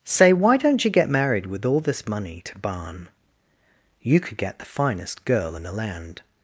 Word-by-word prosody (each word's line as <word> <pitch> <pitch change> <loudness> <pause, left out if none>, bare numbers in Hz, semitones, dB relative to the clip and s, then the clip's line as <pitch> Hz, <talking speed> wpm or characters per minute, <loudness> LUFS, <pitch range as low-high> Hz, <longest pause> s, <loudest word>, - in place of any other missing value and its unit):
Say, 185 -1 +7
why 215 +8 +5
don't 275 -3 +2
you 225 - +2
get 180 -3 +3
married 135 -8 +1
with 95 +2 -8
all 135 +4 +2
this 145 -4 -4
money 95 -5 -7
to 95 - -13
barn? 90 -3 -9 0.9
You 160 +9 +3
could 110 - -11
get 100 -1 -6
the - - -14
finest 125 -11 -4
girl 80 0 -1
in 80 - -12
the 90 +2 -11
land." 90 -6 -9
105 Hz, 195 wpm, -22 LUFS, -, 0.9 s, Say